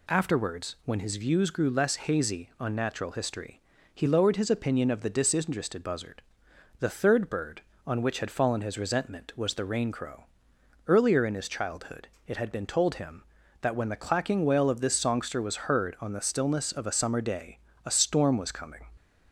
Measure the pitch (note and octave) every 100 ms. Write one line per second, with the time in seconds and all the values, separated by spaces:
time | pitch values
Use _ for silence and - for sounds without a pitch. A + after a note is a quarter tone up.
0 | - E3+ F#3 D3+ G2+ E2+ - - - G#2+
1 | G#2 G2+ A#2 E3+ F#3+ F3 D3 B2+ C#3 -
2 | - D#3 A#2+ F2+ F2+ _ A#2 G#2+ A2+ -
3 | F2+ A2 G2+ - E2+ - _ _ _ -
4 | D3 D#3+ G3 G3 G#3+ - C#3 C3 B2+ A2+
5 | A2 A2 C3+ D#3 D#3+ A2+ - F2+ F2+ F2
6 | - - _ _ _ - - - A2+ -
7 | G3 A#3 G3 F#2 D2+ - _ _ - A#2+
8 | B2 - G#2+ - C3 A2+ G#2 G2+ G2+ B2
9 | C3+ E2+ - - G#2 - F#2+ A2+ A#2 -
10 | D#2 B1+ - _ _ _ _ _ - G3
11 | A#3+ D#3 A2+ G2+ - - G2 E2 - -
12 | - _ - A#2 A2+ G#2+ G2+ E3 F3 -
13 | E2 E2 _ _ _ _ B2 A#2 A2 G#2
14 | - F3 F3 G3+ D3 C#3 C#3 A#2+ B2+ -
15 | B2+ A#2+ - C3 G#2 - - C3 F#2 -
16 | G#2+ G2+ - - C#3 D3+ - - G#2 -
17 | A#2 A#2+ A2+ F2+ E2+ - _ _ - -
18 | - D#3 C#3+ A#2+ F2 - D#2+ D#2 - -
19 | _ _ _